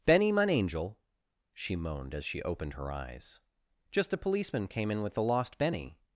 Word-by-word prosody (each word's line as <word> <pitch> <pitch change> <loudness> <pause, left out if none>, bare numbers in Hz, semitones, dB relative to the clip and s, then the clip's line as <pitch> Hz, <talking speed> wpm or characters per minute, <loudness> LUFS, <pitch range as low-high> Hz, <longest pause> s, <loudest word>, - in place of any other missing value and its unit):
"Benny, 185 +7 +9
mine 205 0 +5
angel!" 95 - +1 0.5
she - - -3
moaned 75 -6 -5
as 75 -2 -5
she - - -3
opened 75 -2 -4
her 70 +1 -6
eyes. 65 -3 -6 0.5
Just 195 -1 +2
a - - +3
policeman 195 - 0
came 105 +1 -2
in 105 0 0
with 105 - -3
the 110 - +1
lost 125 +2 +1
Benny. 80 - -1
105 Hz, 185 wpm, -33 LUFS, -, 0.5 s, Benny